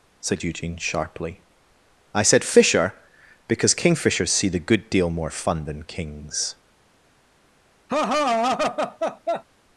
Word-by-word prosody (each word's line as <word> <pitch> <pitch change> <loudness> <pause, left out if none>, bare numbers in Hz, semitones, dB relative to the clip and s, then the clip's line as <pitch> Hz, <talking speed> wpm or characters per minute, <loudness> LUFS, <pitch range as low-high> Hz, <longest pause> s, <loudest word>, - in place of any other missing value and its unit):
said - - -3
Eugene 85 0 -6
sharply. 80 - -5 0.7
"I - - +1
said - - +7
'fisher,' 235 -1 +5 0.5
because - - +4
kingfishers 115 - +2
see 100 - +3
the 90 0 -3
good 110 +8 0
deal 90 -3 +2
more 85 -2 -5
fun 80 0 -4
than 75 0 -10
kings." 75 -3 -6
85 Hz, 100 wpm, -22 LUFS, 80-100 Hz, 0.7 s, said